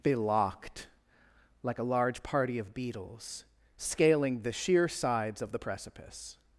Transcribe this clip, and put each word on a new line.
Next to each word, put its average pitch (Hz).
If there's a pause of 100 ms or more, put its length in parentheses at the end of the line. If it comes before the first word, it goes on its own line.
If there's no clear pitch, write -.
They 143
locked 107 (760)
like 123
a 127
large 123
party 127
of 104
beetles 113 (320)
scaling 143
the 117
sheer 175
sides 110
of 104
the 113
precipice. - (180)